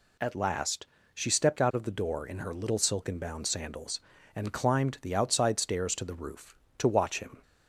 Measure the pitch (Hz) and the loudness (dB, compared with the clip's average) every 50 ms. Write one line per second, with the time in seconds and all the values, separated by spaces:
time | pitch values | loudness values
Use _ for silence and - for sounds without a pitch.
0 | _ _ _ _ 117 123 - 98 98 95 82 73 73 - - - - _ _ _ | _ _ _ _ -4 -2 -2 0 0 0 0 0 -2 -2 -4 -6 -10 _ _ _
1 | _ _ _ - - 117 - - - 151 151 - 135 123 123 120 110 110 98 107 | _ _ _ -6 0 0 2 6 6 4 6 6 2 4 4 2 -2 -2 -2 0
2 | 92 82 80 73 76 - 95 95 92 92 82 87 101 113 110 104 - - 101 95 | 0 0 0 -2 -4 -6 -8 -8 -6 -6 -6 -4 0 0 2 2 2 2 0 0
3 | - - 92 85 85 82 80 80 78 - - 87 78 76 76 76 78 - - - | -2 -4 -6 -4 -6 -6 -6 -4 -4 -4 -4 -4 -4 -8 -10 -12 -8 -8 -10 -10
4 | _ - - - - - _ 107 104 107 - - - 123 131 135 135 135 123 - | _ -18 -20 -20 -20 -10 _ -6 -4 -4 -2 2 4 4 4 4 2 0 -2 -4
5 | - 92 90 95 120 127 - - 120 117 107 - - - 101 90 92 90 - - | -6 0 2 2 2 2 2 4 4 4 2 0 -2 -2 -2 -2 0 -2 -2 -4
6 | 95 87 87 82 76 67 67 - - - - _ _ _ _ - - 123 101 107 | -4 -8 -6 -6 -8 -8 -8 -10 -18 -20 -20 _ _ _ _ 2 2 4 4 4
7 | 90 - - - - - - - _ _ _ _ _ | 2 2 -4 -8 -8 -10 -14 -20 _ _ _ _ _